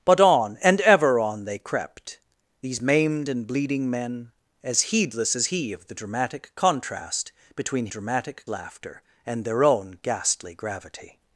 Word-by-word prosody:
But 185 +1 +6
on 115 - +6
and 190 +2 +6
ever 190 - +7
on 105 -2 -3
they 100 -1 -7
crept, - - -7 0.4
these 130 -2 -6
maimed 150 +2 +2
and 120 -4 -4
bleeding 135 +2 -2
men, 120 -1 -6 0.3
as 125 -2 +2
heedless 150 - +1
as 120 -2 +2
he 180 -3 -4
of - - -15
the - - -14
dramatic 125 +6 -6
contrast 180 -9 -1 0.2
between 125 -4 -3
dramatic 115 +5 -6
laughter - - -11 0.2
and 115 -1 -6
their 115 +4 0
own 95 -11 +2
ghastly 90 -1 -1
gravity. - - -11
125 Hz, 150 wpm, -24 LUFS, 115-145 Hz, 0.4 s, ever